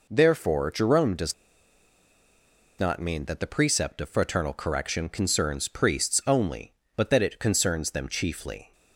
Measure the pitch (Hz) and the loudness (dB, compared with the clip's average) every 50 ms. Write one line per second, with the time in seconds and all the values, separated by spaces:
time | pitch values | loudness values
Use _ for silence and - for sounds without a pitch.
0 | _ _ 107 127 160 165 160 - - 90 78 71 71 78 - - 110 110 143 165 | _ _ 4 6 6 6 6 2 0 0 0 2 0 -2 0 0 2 4 4 4
1 | 160 117 90 80 82 78 - _ _ _ _ _ _ _ _ _ _ _ _ _ | 4 2 0 -2 -4 -6 -6 _ _ _ _ _ _ _ _ _ _ _ _ _
2 | _ _ _ _ _ _ _ _ _ _ _ _ _ _ _ - 98 87 - - | _ _ _ _ _ _ _ _ _ _ _ _ _ _ _ -2 -2 -2 -2 -2
3 | 87 85 82 76 69 - 80 - 85 - - - 151 147 - - 78 67 - - | -4 -4 -4 -4 -4 -6 -6 -6 -6 -4 0 0 2 2 2 0 -2 -2 -4 -10
4 | - - - - 92 - - 92 80 71 65 - - 85 73 67 - - - 87 | -10 -2 0 -2 0 0 0 -2 -2 -2 -6 -4 -4 -2 -2 -2 -4 -4 -4 -4
5 | 82 80 - - 98 90 - - 82 76 71 69 - - _ - 127 107 73 67 | -4 -4 -2 -2 0 0 2 0 0 0 -2 -4 -6 -8 _ 0 2 2 2 0
6 | - - - - - 135 139 131 107 85 65 57 - - _ _ _ _ _ - | -2 -2 -2 -2 2 2 2 2 2 0 -4 -8 -12 -16 _ _ _ _ _ -4
7 | 107 - 139 123 101 85 - _ - 110 98 - - 95 82 80 73 - - 73 | 0 2 2 2 2 0 -2 _ 0 0 2 2 2 0 0 0 -4 -4 -6 -6
8 | 67 67 - - - 85 - - - - 50 50 - _ _ _ _ _ _ | -6 -6 -6 -2 -2 -4 -4 -4 -10 -10 -10 -10 -14 _ _ _ _ _ _